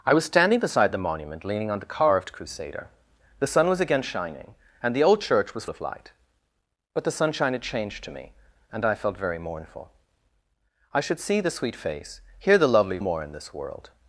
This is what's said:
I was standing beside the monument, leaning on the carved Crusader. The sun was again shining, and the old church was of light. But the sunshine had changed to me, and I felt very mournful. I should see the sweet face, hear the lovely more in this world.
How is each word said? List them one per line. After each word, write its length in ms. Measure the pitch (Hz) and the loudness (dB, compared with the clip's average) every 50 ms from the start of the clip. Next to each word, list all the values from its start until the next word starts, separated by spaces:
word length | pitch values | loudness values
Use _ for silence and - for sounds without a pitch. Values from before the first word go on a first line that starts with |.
| _ | _
I 120 | 127 143 | 4 4
was 100 | 160 156 | 4 2
standing 340 | - - 175 175 196 226 240 | 4 4 4 6 6 4 2
beside 320 | 226 180 - 131 107 98 | 0 0 4 4 4 4
the 60 | 101 | 2
monument, 480 | 95 92 85 80 78 76 73 78 82 82 | -2 -2 -2 -4 -4 -6 -10 -12 -10 -6
leaning 240 | 98 104 107 107 107 | -4 -4 -4 -2 -4
on 100 | 104 101 | -4 -6
the 60 | 98 | -6
carved 460 | - - - 160 - 98 92 - - | -10 -2 2 4 4 4 4 0 -4
Crusader. 580 | - - 85 80 - - 78 73 - - - - _ _ _ _ _ _ _ _ _ _ | -14 -14 -14 -14 -10 -10 -10 -10 -10 -12 -14 -14 _ _ _ _ _ _ _ _ _ _
The 80 | 143 | -4
sun 220 | - - 170 160 | 2 2 2 4
was 140 | 180 185 170 | 4 2 0
again 200 | 180 147 151 135 | 2 0 0 0
shining, 520 | 123 - - 104 90 85 76 65 - - - _ _ _ _ _ | 0 -4 -6 -6 -6 -6 -8 -12 -16 -18 -20 _ _ _ _ _
and 140 | - 120 120 | -4 -2 2
the 80 | 131 151 | 4 6
old 160 | 180 208 208 | 6 4 4
church 340 | - - 127 107 - - - | 2 2 2 2 2 0 -6
was 120 | 110 - - | -10 -8 -8
of 120 | 78 - | -8 -8
light. 320 | 80 69 - - _ - _ _ _ _ _ _ _ _ _ _ _ _ _ _ _ _ _ | -8 -8 -8 -10 _ -20 _ _ _ _ _ _ _ _ _ _ _ _ _ _ _ _ _
But 100 | 165 - | -4 -4
the 60 | 165 | -4
sunshine 420 | - - 165 156 147 - 151 131 | -2 0 0 -2 0 0 -2 0
had 100 | 127 123 | 0 -2
changed 400 | - - - 117 107 104 - - - | -6 -6 -4 -4 -4 -6 -8 -12 -14
to 60 | - | -12
me, 220 | 71 67 65 - _ _ _ _ _ _ _ _ | -14 -14 -16 -16 _ _ _ _ _ _ _ _
and 100 | - 110 110 | -6 -2 0
I 100 | 110 104 | 0 0
felt 240 | - - 104 95 98 | 0 -2 -4 -2 -2
very 200 | 98 90 85 82 | -4 -4 -4 -4
mournful. 520 | 85 82 82 78 80 - - - - - _ _ _ _ _ _ _ _ _ _ _ _ _ _ _ _ _ _ _ _ - | -6 -8 -8 -8 -12 -14 -16 -16 -16 -16 _ _ _ _ _ _ _ _ _ _ _ _ _ _ _ _ _ _ _ _ -2
I 60 | 139 | -2
should 200 | 147 - 170 - | 0 0 -4 -4
see 200 | - - 202 208 | 0 0 0 0
the 100 | 185 170 | 0 -2
sweet 260 | - - - 117 - | -2 -2 -4 -6 -6
face, 440 | - - 82 76 73 - - - - - - - - | -4 -6 -6 -6 -6 -10 -14 -18 -20 -20 -20 -20 -4
hear 180 | - 190 202 | 4 4 6
the 120 | 196 160 131 | 6 6 6
lovely 300 | 117 107 101 95 95 90 | 6 6 6 4 -2 -2
more 220 | 98 95 85 80 | -2 -2 -2 -4
in 100 | 78 73 | -6 -8
this 220 | 76 76 - - - | -10 -14 -16 -14 -12
world. 360 | 73 69 69 - - - - _ _ _ | -10 -10 -10 -12 -14 -18 -20 _ _ _